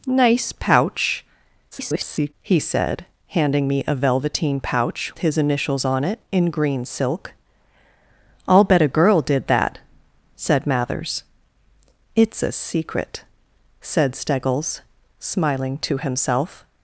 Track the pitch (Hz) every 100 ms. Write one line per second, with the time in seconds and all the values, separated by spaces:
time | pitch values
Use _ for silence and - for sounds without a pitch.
0 | - 262 240 240 - - - 135 156 -
1 | - - _ _ _ _ _ - - -
2 | - - 151 _ - 175 - 120 76 -
3 | 180 _ _ 175 147 143 139 139 - 135
4 | 135 127 147 - 151 139 - 123 123 -
5 | - - 170 151 147 143 - 139 131 131
6 | 147 220 _ 190 175 156 147 135 123 -
7 | 127 165 - _ _ _ _ _ _ _
8 | _ _ _ _ - 185 196 180 151 151
9 | 180 190 139 135 - 127 - - _ -
10 | _ _ _ - - 139 143 127 123 -
11 | - - _ _ _ _ _ _ _ _
12 | _ - 220 - - - - 165 160 -
13 | - - - _ _ _ _ _ - -
14 | 139 - - 135 131 127 156 - _ _
15 | _ _ - - 156 135 131 135 - 135
16 | 135 127 - 127 170 - _ _